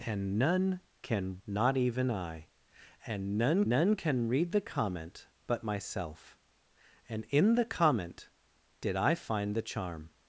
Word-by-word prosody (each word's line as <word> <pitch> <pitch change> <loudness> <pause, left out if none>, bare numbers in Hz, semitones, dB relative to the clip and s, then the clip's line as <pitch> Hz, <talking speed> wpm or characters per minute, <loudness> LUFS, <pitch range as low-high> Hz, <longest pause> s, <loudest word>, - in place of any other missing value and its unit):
And 100 -2 -2
none 185 +6 +2 0.2
can 95 -4 -3
not 115 +6 +2
even 125 0 +1
I; 85 -6 -6 0.6
And 100 -2 -3
none 155 - +4
none 170 - +4
can 140 - 0
read 160 +9 +1
the 210 - +4
comment 90 - -5 0.2
but 120 -1 -1
myself; 95 -6 -6 0.7
And 110 -1 -6
in 200 +11 +6
the 240 -1 +3
comment 150 - +1 0.5
did 95 - -2
I 120 +12 +4
find 105 -9 -3
the 115 - +1
charm. 80 -6 -6
115 Hz, 140 wpm, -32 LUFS, 95-150 Hz, 0.7 s, in